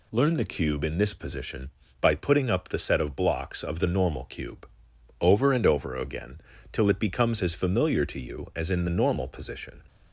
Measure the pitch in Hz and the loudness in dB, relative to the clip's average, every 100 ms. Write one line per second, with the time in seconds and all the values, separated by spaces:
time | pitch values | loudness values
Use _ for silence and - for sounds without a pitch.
0 | _ 110 147 165 98 - 78 73 78 82 | _ 2 2 2 -2 0 0 0 -2 2
1 | 104 - 87 69 - 67 67 _ _ _ | 0 0 -6 -6 -6 -10 -12 _ _ _
2 | 80 76 - 143 127 92 - 87 - 82 | 2 2 2 2 2 -2 -2 2 4 4
3 | 76 71 90 65 67 - 76 82 87 92 | 0 0 0 0 -4 -6 -4 -2 0 2
4 | 92 67 64 - 58 57 - - - _ | 0 0 -8 -10 -10 -12 -20 -20 -20 _
5 | - _ 87 101 139 127 95 73 65 64 | -20 _ 4 4 4 4 4 2 -2 -6
6 | 65 64 57 76 - - - - 104 98 | -6 -8 -10 -16 -20 -20 -6 0 2 2
7 | 104 - 117 113 87 - 90 104 156 98 | 0 0 0 2 0 0 0 2 0 0
8 | 71 69 62 60 - 85 80 90 87 87 | -2 -4 -10 -10 -10 -6 -2 0 0 0
9 | 135 71 62 - - - - - - - | 0 0 -6 -6 -8 -8 -12 -18 -20 -20
10 | - | -20